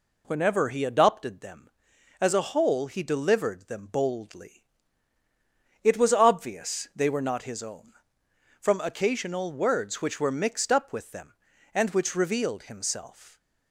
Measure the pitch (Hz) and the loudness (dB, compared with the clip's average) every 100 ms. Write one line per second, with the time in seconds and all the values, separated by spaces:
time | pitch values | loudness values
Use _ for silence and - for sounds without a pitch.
0 | _ _ _ 151 180 202 131 135 131 120 | _ _ _ 0 0 2 -2 -2 -2 6
1 | 180 - 127 95 101 90 - _ _ _ | 6 4 -10 -10 -18 -18 -20 _ _ _
2 | _ _ 185 190 - 294 320 131 139 196 | _ _ 2 2 0 0 2 0 -2 -8
3 | 156 143 147 220 135 92 - 110 101 139 | -4 -2 2 2 2 -6 -12 -12 -4 0
4 | 135 120 107 90 92 _ _ _ _ _ | 0 -2 -10 -18 -20 _ _ _ _ _
5 | _ _ _ _ _ _ _ _ 214 220 | _ _ _ _ _ _ _ _ 2 4
6 | 233 220 226 180 123 90 - - - - | 2 8 6 6 -8 -12 -10 -10 -10 -2
7 | 143 143 135 123 131 110 110 98 - _ | 0 0 -2 -4 -6 -10 -12 -14 -20 _
8 | _ _ _ _ _ _ - 196 160 - | _ _ _ _ _ _ 0 0 -2 -2
9 | 202 247 180 180 185 139 208 202 104 - | -2 -2 -6 -6 -6 -2 0 0 -4 -4
10 | 156 - 143 135 220 - - 262 - 113 | -6 0 -2 0 -4 -4 2 0 0 -12
11 | - - 156 _ _ _ _ 190 220 185 | -10 -16 -16 _ _ _ _ -2 0 0
12 | 185 180 175 226 202 101 - 104 - - | 0 -2 0 0 -2 -6 -14 -8 -6 -6
13 | 85 - - _ _ _ _ | -10 -20 -20 _ _ _ _